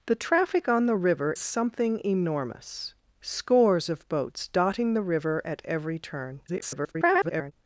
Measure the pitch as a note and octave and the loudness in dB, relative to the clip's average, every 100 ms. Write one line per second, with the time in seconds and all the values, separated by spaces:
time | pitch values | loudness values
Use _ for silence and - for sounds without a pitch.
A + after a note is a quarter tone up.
0 | - A3+ - E4+ F#4 F4+ - A#3+ A#3+ G#3+ | -2 -2 2 2 4 0 2 2 2 2
1 | F3+ D3+ C#3+ - - A#3 A#3 - A#3 A3+ | 2 2 0 -4 -4 -2 -2 0 -2 0
2 | G3+ F#3+ E3+ D3+ B2 - - - - _ | 0 0 0 -2 -4 -8 -14 -12 -14 _
3 | _ _ - - - B3 A3+ F3 - D#3 | _ _ -10 -10 4 6 6 4 0 -6
4 | _ D#3 B2+ - - F3+ F#3 G3 A#3 A3 | _ -2 -2 -6 -2 2 2 2 0 0
5 | F#3+ D#3+ D#3 D#3 - D#3 - D#3+ D#3 E3 | 0 0 0 -2 -4 -10 -4 -4 -4 -8
6 | - C#3+ C3 C3+ - F3+ - C#3 C#3+ D#3+ | -8 -8 -8 -12 -8 -8 -6 -6 -6 0
7 | E4+ F#4+ E3 D#3+ C#3+ _ | 2 2 2 -2 -6 _